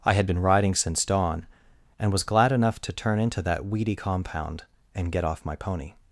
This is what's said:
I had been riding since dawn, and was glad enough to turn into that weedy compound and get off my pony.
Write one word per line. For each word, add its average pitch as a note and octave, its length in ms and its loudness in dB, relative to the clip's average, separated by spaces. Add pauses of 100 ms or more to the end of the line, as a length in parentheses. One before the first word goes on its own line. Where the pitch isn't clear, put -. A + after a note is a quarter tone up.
I G#2 100 2
had G2 140 2
been F2+ 140 0
riding F#2+ 340 4
since E2 300 -2
dawn, F2 420 0 (520)
and G#2 140 0
was F#2+ 120 0
glad A2+ 280 4
enough A#2 300 2
to - 100 -8
turn G#2+ 280 0
into A2+ 220 0
that F2 240 -2
weedy G#2+ 300 -2
compound E2 720 -4 (300)
and F2 180 -2
get F2 120 0
off D#2 200 -4
my D2+ 120 -6
pony. E2+ 380 -6 (180)